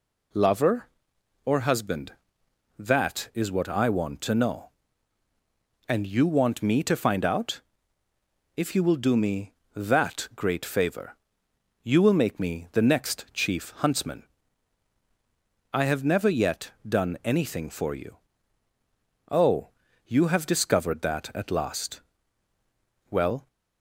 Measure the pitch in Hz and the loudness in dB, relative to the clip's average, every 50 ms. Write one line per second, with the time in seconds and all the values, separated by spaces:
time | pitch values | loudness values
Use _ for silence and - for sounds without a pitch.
0 | _ _ _ _ _ _ _ 104 101 95 101 104 139 170 233 247 - _ _ _ | _ _ _ _ _ _ _ 2 4 4 4 4 2 2 2 0 -6 _ _ _
1 | _ _ _ _ _ _ _ _ _ 135 143 143 120 143 135 113 107 98 87 76 | _ _ _ _ _ _ _ _ _ 0 0 0 2 0 0 0 -2 -6 -6 -6
2 | 67 - - _ _ _ _ _ _ _ _ _ _ _ _ - 107 104 131 139 | -6 -12 -16 _ _ _ _ _ _ _ _ _ _ _ _ -16 0 0 2 2
3 | 104 82 - - - - _ 117 110 101 92 92 87 85 80 95 117 123 104 90 | 2 -2 -4 -8 -12 -8 _ -4 -4 -2 -2 -2 -2 -2 0 0 0 2 0 0
4 | 82 73 71 - - - 107 113 123 113 78 - - - _ _ _ _ _ _ | -2 -4 -8 -8 -4 -2 0 0 0 -2 -4 -8 -14 -20 _ _ _ _ _ _
5 | _ _ _ _ _ _ _ _ _ _ _ _ _ _ _ _ _ - 123 107 | _ _ _ _ _ _ _ _ _ _ _ _ _ _ _ _ _ -4 -2 -2
6 | 101 95 98 113 143 175 156 143 127 120 110 - 110 104 110 135 - - 170 - | -2 -2 0 0 0 2 2 2 2 2 0 0 0 0 2 0 2 0 -2 2
7 | - 120 101 95 90 87 101 180 233 - - - _ _ _ _ _ _ _ _ | 2 2 2 2 0 0 0 -2 -4 -6 -10 -12 _ _ _ _ _ _ _ _
8 | _ _ _ _ _ _ _ _ _ _ _ - 170 - - 190 175 170 170 139 | _ _ _ _ _ _ _ _ _ _ _ -6 -6 -2 0 2 2 2 2 2
9 | 117 131 123 117 107 101 98 98 101 - _ _ _ _ _ 104 101 101 127 151 | 2 2 2 4 2 0 -2 -4 -8 -10 _ _ _ _ _ -10 0 2 2 2
10 | 139 87 - - - - - - - 95 90 85 - - - 101 90 85 - - | 2 -2 -6 -10 -12 -12 -10 -2 0 0 0 -2 -4 -4 0 0 0 0 -2 -8
11 | 50 - - _ _ _ _ _ _ _ _ _ _ _ _ _ _ 113 127 170 | -14 -14 -18 _ _ _ _ _ _ _ _ _ _ _ _ _ _ 2 4 6
12 | 190 214 202 170 120 101 - - 95 87 85 85 87 - - 110 107 123 151 131 | 6 6 6 4 2 0 0 -2 -4 -4 -4 -6 -12 -2 0 2 4 4 4 2
13 | - - - - - _ _ - - - 92 80 - - - - - 147 135 - | 0 -8 -10 -10 -12 _ _ -4 -2 -2 -2 -4 -6 -12 -6 -2 -2 0 0 -2
14 | - 85 67 58 - _ _ _ _ _ _ _ _ _ _ _ _ _ _ _ | -6 -8 -14 -14 -18 _ _ _ _ _ _ _ _ _ _ _ _ _ _ _
15 | _ _ _ _ _ _ _ _ _ _ _ _ _ _ - 131 139 139 143 139 | _ _ _ _ _ _ _ _ _ _ _ _ _ _ -2 0 2 2 0 0
16 | 135 143 170 196 196 214 175 117 101 87 82 _ - - _ _ - 107 110 104 | 0 0 0 2 2 2 2 4 2 2 0 _ -10 -18 _ _ -6 -2 0 0
17 | 92 90 85 - - 113 123 170 151 - - 87 80 76 - - 87 73 71 67 | 0 -2 -4 -4 -4 -2 -2 -2 -2 -4 -8 -10 -10 -10 -8 -6 -6 -4 -4 -8
18 | - - - _ _ _ _ _ _ _ _ _ _ _ _ _ _ _ _ _ | -12 -16 -18 _ _ _ _ _ _ _ _ _ _ _ _ _ _ _ _ _
19 | _ _ _ _ _ _ 143 165 180 139 92 69 - _ _ _ _ _ _ _ | _ _ _ _ _ _ 2 4 4 4 2 0 -4 _ _ _ _ _ _ _
20 | _ _ 117 135 175 160 170 180 - - 175 - - - 113 90 78 87 80 78 | _ _ 2 2 2 2 2 -2 0 -2 -2 -2 2 2 2 2 2 -2 -4 -2
21 | - 78 78 76 - - - 101 101 - 92 82 71 65 - - - - - - | -2 -4 -4 -4 -8 -8 -10 -10 -6 -4 -2 -2 -2 -4 -6 -10 -10 -10 -12 -18
22 | _ _ _ _ _ _ _ _ _ _ _ _ _ _ _ _ _ _ _ _ | _ _ _ _ _ _ _ _ _ _ _ _ _ _ _ _ _ _ _ _
23 | _ _ 107 95 85 87 113 139 - _ _ _ _ _ _ _ | _ _ 0 0 2 2 0 -4 -8 _ _ _ _ _ _ _